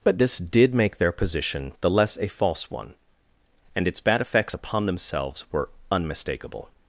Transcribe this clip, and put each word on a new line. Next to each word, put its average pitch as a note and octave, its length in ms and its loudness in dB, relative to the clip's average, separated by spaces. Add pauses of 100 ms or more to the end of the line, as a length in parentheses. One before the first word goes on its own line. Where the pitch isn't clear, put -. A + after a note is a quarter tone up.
But F#2 140 2
this B2+ 220 2
did A#2 340 4
make A2+ 240 2
their E2+ 140 2
position D2 680 -2
the F2 80 2
less G#2 280 2
a G2+ 100 -4
false - 440 -4
one, G#1+ 220 -10 (800)
and F2+ 120 0
its F2 120 -4
bad A2 220 2
effects - 340 0
upon G#2 320 -4
themselves D2 640 -4
were D2 180 -2 (220)
unmistakable. D2 800 -6 (180)